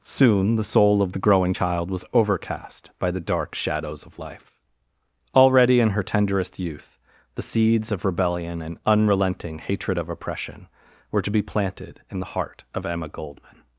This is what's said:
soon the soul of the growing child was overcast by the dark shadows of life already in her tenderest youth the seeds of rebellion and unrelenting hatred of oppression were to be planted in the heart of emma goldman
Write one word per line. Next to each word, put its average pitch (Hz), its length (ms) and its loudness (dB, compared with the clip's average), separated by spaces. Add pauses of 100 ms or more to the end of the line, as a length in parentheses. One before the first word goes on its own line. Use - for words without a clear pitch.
soon 110 520 4
the 110 80 0
soul 104 400 4
of 90 100 -4
the 98 60 -4
growing 92 340 4
child 87 400 -2
was 92 220 -4
overcast - 760 -2 (100)
by 90 100 0
the 90 100 -4
dark 87 340 -4
shadows 78 520 -6
of - 140 -18
life - 340 -14 (840)
already 127 460 6
in 110 100 4
her 98 120 -2
tenderest 98 560 0
youth 85 400 -8 (360)
the 120 80 -6
seeds 113 480 2
of 101 140 -4
rebellion 87 560 -2
and 82 240 -8
unrelenting 98 760 2
hatred 98 380 -4
of 85 140 -4
oppression 82 580 -8 (420)
were 101 120 0
to 107 80 -4
be 104 120 2
planted 95 580 -6 (100)
in 95 100 -6
the 92 140 -8
heart - 320 -8 (100)
of 92 100 -4
emma 85 240 -4
goldman - 560 -14 (140)